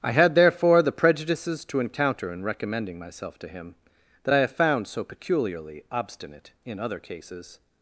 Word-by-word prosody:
I - - -2
had 170 0 +5
therefore 175 0 +6
the 140 -4 -1
prejudices 165 0 0
to 135 - -3
encounter 130 -5 -3
in 90 +2 -12
recommending 105 -3 -6
myself 85 -1 -13
to - - -13
him, 85 -1 -15 0.5
that 135 - +2
I 140 - +6
have 130 -3 +2
found 150 - +1
so - - -7
peculiarly 75 -3 -5
obstinate 75 0 -10
in - - -10
other - - -6
cases. 90 -1 -15
130 Hz, 170 wpm, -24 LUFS, -, 0.5 s, therefore